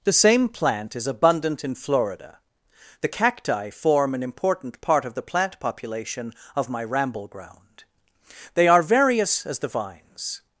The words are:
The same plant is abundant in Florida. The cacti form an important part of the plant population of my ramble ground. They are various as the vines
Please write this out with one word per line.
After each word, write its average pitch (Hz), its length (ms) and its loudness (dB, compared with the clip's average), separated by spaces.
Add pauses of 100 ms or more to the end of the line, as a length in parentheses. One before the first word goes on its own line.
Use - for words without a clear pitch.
The 196 100 0
same 240 360 4
plant 107 460 -2
is 113 100 -8
abundant 156 580 2
in 131 120 -6
Florida. 113 640 -4 (600)
The 156 60 -4
cacti 139 640 -2
form 143 460 2
an 127 80 -6
important 131 580 -4
part 147 240 2
of 120 80 -8
the 120 80 -6
plant 185 380 -4
population 113 760 -8 (220)
of 127 140 -2
my 117 140 -6
ramble 113 440 -4
ground. - 560 -20 (720)
They 175 120 6
are 175 140 8
various 226 640 2
as 147 140 -8
the 139 80 -4
vines - 760 -10 (180)